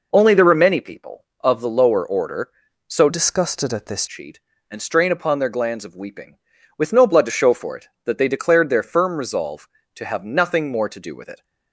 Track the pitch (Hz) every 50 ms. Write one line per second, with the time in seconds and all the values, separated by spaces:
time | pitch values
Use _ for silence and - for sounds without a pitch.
0 | _ _ - 196 214 220 220 190 185 175 165 156 170 196 190 135 - - 82 -
1 | _ - - - _ _ _ _ - 131 123 113 117 120 113 120 127 123 110 95
2 | 85 - 98 95 82 78 76 87 123 _ _ _ _ _ _ _ _ _ - -
3 | 160 147 139 165 - - _ 185 175 - - - - 120 117 104 _ - 104 -
4 | - - - - 73 73 82 _ _ _ _ _ _ _ 104 107 - - - 165
5 | 175 185 175 170 - 160 147 143 135 123 104 123 117 117 117 110 101 90 85 90
6 | 98 101 101 90 65 _ _ _ _ _ _ _ _ _ _ - 156 - 220 247
7 | 254 208 170 160 113 113 - - 143 123 120 - - 78 67 64 - _ _ _
8 | _ 120 113 - 135 139 135 135 - - 170 165 165 139 127 110 104 - - 170
9 | 180 185 175 151 127 107 - 92 80 73 76 76 - _ _ _ _ _ _ -
10 | 113 - 113 92 92 107 123 175 175 170 175 165 151 143 127 110 107 101 - 101
11 | - 85 71 62 62 - - _ _ _ _ _ _ _